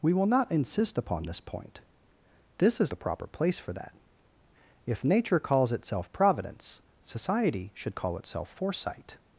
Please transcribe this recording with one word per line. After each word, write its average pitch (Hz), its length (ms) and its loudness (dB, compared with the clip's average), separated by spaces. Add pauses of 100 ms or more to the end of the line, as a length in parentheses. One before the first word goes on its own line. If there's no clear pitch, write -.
We 160 120 4
will 190 120 4
not 240 260 2
insist 165 460 0
upon 82 260 -2
this 82 160 -4
point; - 420 -10 (760)
this 226 240 4
is 170 120 2
the - 80 -4
proper - 300 -4
place 170 320 -2
for - 140 -8
that. - 220 -10 (920)
If 117 160 -2
nature 185 360 4
calls 131 340 2
itself 101 400 -4
Providence, - 680 0 (220)
society 147 720 -2
should - 200 -6
call 87 220 -4
itself - 320 -8
foresight. - 680 -6 (220)